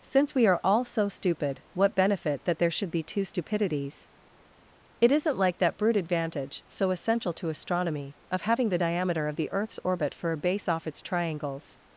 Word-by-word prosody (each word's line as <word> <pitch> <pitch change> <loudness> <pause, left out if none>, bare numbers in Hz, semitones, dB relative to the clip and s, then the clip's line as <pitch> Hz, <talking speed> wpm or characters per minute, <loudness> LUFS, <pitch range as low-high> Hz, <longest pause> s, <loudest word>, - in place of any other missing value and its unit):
Since 275 +2 +2
we 250 -5 +5
are 180 -3 +5
all 210 +6 +4
so 215 -4 0
stupid, 160 -8 -2
what 195 +2 +3
benefit 185 -7 +1
that 175 -3 +1
there 170 0 +3
should 185 +3 -1
be 165 -1 -2
two 200 +5 -2
stupidities! 180 -6 -3 0.9
It 235 +2 +7
isn't 300 0 +2
like 185 -2 +2
that 175 -3 +2
brute 220 +1 +3
advantage 165 -6 -2
so 190 -1 0
essential 190 0 0
to 170 0 -4
astronomy, 155 -3 -3
of 185 0 -2
having 230 +1 +2
the 180 - +1
diameter 170 -2 0
of 150 - -4
the 160 - -2
earth's 205 +3 -2
orbit 175 -6 0
for 165 -1 -3
a 160 - -3
base 185 +6 -1
off 165 -1 0
its 155 - -5
triangles. 150 -6 -4
180 Hz, 190 wpm, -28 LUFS, 160-200 Hz, 0.9 s, It